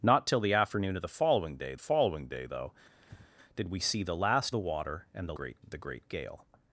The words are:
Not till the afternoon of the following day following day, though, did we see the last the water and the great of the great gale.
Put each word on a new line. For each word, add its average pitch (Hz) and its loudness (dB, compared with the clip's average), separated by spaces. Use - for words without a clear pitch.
Not 120 6
till 131 4
the 104 4
afternoon 101 2
of 90 -2
the - -6
following 98 2
day 67 -6
following 90 0
day, 64 -8
though, 64 -8
did 90 -4
we 92 -4
see 101 0
the 87 -2
last 117 2
the 120 0
water 78 -4
and 95 -6
the 80 -6
great 65 -10
of - -20
the 76 -8
great 65 -10
gale. - -8